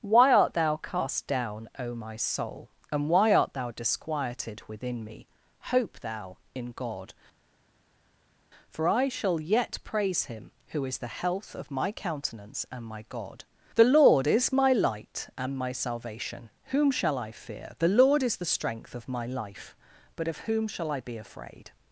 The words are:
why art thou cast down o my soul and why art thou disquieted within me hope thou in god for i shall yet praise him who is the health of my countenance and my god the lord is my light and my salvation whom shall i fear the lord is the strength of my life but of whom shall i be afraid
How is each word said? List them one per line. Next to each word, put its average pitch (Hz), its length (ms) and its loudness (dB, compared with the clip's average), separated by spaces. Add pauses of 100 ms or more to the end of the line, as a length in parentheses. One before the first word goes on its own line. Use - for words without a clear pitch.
why 240 300 6
art 196 220 6
thou 156 220 2
cast - 500 -4
down 113 500 -4
o 120 160 -4
my 110 220 -8
soul - 540 -6 (220)
and 147 160 0
why 196 280 4
art - 180 4
thou 123 160 -4
disquieted 123 960 -6
within 117 360 -6
me 107 240 -14 (380)
hope - 340 0
thou 110 380 -8 (180)
in 123 160 -6
god 110 420 -8 (1600)
for 160 200 0
i 247 180 2
shall 185 320 0
yet 180 460 0
praise 202 400 -2
him 110 260 -10 (200)
who 143 140 0
is 131 120 -4
the 120 100 -8
health 180 480 -4
of - 160 -10
my 143 220 -2
countenance 113 800 -8
and 120 120 -8
my 110 180 -10
god 101 420 -10 (300)
the 226 100 10
lord 247 420 8
is 214 240 2
my 269 220 4
light 123 640 -2
and 135 200 -4
my 127 140 -2
salvation 117 800 -8 (140)
whom 285 260 2
shall 156 260 0
i 113 140 -6
fear - 480 -12
the 165 80 4
lord 262 340 6
is 247 140 0
the 180 100 -8
strength - 480 -6
of 123 140 -10
my 123 180 -4
life 117 500 -8 (420)
but 160 100 -2
of 160 120 -6
whom 220 280 -2
shall 165 240 -4
i 143 80 -2
be 120 180 -8
afraid - 540 -14 (220)